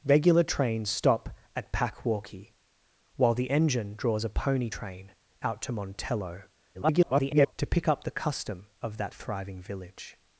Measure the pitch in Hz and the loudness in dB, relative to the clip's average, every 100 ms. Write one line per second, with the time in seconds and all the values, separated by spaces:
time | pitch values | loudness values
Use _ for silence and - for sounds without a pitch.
0 | 135 147 165 165 165 - 123 113 107 - | 6 6 6 6 4 0 0 0 -2 2
1 | 139 113 - - _ - - - 117 - | 2 2 -2 -14 _ -10 -4 -2 -2 -2
2 | 123 107 101 95 98 _ _ _ _ _ | -2 -2 -4 -16 -18 _ _ _ _ _
3 | _ - 120 117 127 143 160 123 104 104 | _ 2 2 2 0 2 2 0 -4 -4
4 | 120 110 107 - 135 135 117 - 104 92 | -2 0 -2 -2 0 0 -2 -6 -10 -12
5 | 95 _ _ _ 120 107 - 113 98 95 | -16 _ _ _ -6 -4 -6 -6 -6 -8
6 | - 113 92 90 - _ _ - 156 156 | -4 -4 -4 -10 -16 _ _ -2 2 4
7 | - 135 135 147 139 - - 175 165 147 | 4 2 2 4 4 2 0 2 2 -2
8 | - - 151 - - 92 101 _ 117 104 | -4 -4 -4 -4 -8 -10 -12 _ -8 -6
9 | 98 - - 101 98 92 92 98 87 - | -8 -6 -6 -6 -6 -10 -10 -10 -10 -14
10 | - - _ | -18 -18 _